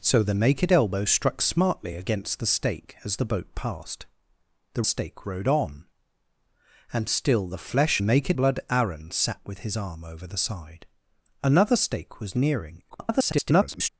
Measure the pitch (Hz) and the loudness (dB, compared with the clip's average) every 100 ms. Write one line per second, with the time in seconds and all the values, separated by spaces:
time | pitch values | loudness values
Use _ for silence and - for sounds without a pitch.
0 | - 120 104 101 117 143 180 175 107 98 | 4 2 4 4 2 2 4 4 4 0
1 | 104 - 135 - - - 185 - 90 90 | 0 2 0 0 0 2 2 0 -6 -6
2 | 92 104 - - 113 - 123 82 - - | -2 -2 -2 -4 -2 0 -2 -4 -10 -12
3 | 101 - 113 101 - - 123 82 78 - | -8 -2 0 -2 -2 -6 -4 -6 -10 -14
4 | - _ _ _ _ _ _ - 110 - | -14 _ _ _ _ _ _ -4 -2 -2
5 | 85 - 101 92 101 151 92 71 - _ | -6 -8 -6 -2 2 2 0 -8 -18 _
6 | _ _ _ _ _ _ _ _ _ 120 | _ _ _ _ _ _ _ _ _ -4
7 | 110 - - 113 92 87 - 127 156 - | -2 0 2 2 0 -8 -2 0 2 2
8 | 101 131 139 156 135 127 - 123 107 78 | 4 4 4 2 2 0 -2 0 0 -4
9 | 80 - - - - 95 110 107 98 82 | -8 -4 -4 -4 -10 -8 -6 -4 -6 -8
10 | 82 82 87 95 - 95 78 85 - _ | -12 -12 -8 -6 -4 -6 -10 -18 -20 _
11 | _ _ _ _ 135 151 208 240 - 98 | _ _ _ _ 4 6 6 2 0 -4
12 | - - 104 123 143 131 78 82 _ - | -8 -10 -4 0 0 0 -6 -16 _ -8
13 | - - - - - 160 208 - - | -2 -2 0 -2 4 4 4 -4 -6